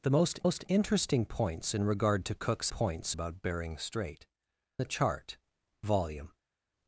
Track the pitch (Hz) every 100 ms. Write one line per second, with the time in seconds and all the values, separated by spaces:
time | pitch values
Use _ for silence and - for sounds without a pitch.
0 | 135 143 175 - 180 - - 190 208 202
1 | - 131 104 - 101 82 - 107 101 104
2 | 107 104 - 104 - 113 - - 113 82
3 | - 82 85 85 95 85 82 82 - 113
4 | 85 76 - _ _ _ _ - 127 -
5 | 123 71 - - _ _ _ _ 101 101
6 | 82 73 73 _ _ _ _ _